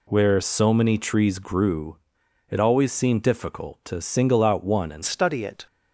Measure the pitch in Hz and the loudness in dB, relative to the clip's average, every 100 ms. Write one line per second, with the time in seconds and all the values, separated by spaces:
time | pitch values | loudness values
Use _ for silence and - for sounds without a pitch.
0 | _ 104 104 98 - - 110 113 113 110 | _ 2 4 2 0 2 4 4 2 0
1 | - 110 104 95 98 92 101 80 78 - | 0 2 2 0 -4 0 0 0 -6 -14
2 | _ _ _ _ _ - 110 127 135 - | _ _ _ _ _ 0 2 2 0 -2
3 | 127 113 127 113 85 - 78 - - 87 | 0 0 0 -2 -8 -10 -14 -14 -12 -10
4 | - 131 127 120 110 95 92 104 82 76 | -6 -2 2 2 2 0 0 -2 -2 -8
5 | - - 180 143 104 - - _ _ | -10 -2 -2 -2 -8 -12 -20 _ _